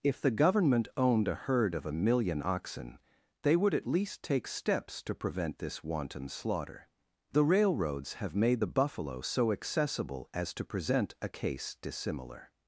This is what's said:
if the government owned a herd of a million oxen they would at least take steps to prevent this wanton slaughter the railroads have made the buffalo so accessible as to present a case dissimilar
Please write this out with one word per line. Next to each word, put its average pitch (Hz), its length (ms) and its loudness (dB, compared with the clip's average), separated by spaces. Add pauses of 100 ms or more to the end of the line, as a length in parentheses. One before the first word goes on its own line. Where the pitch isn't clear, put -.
if 139 160 2
the 139 120 4
government 143 560 4 (100)
owned 120 300 4
a 85 80 0
herd 117 400 2
of 73 100 -4
a 78 60 -2
million 90 520 2
oxen 67 560 -4 (440)
they 151 120 6
would 180 180 2
at 131 140 -2
least 185 360 -2
take 139 240 -2
steps - 560 -4
to 107 120 -4
prevent 85 440 -2
this - 240 -6
wanton 73 460 -4
slaughter - 580 -6 (440)
the 151 120 4
railroads 143 720 2
have 87 200 -6
made 117 260 4
the 107 80 2
buffalo 76 560 0
so 113 320 0
accessible 95 800 -2
as 87 220 -4
to - 100 -6
present 107 560 0
a 104 80 -6
case - 560 -6
dissimilar 65 680 -6 (160)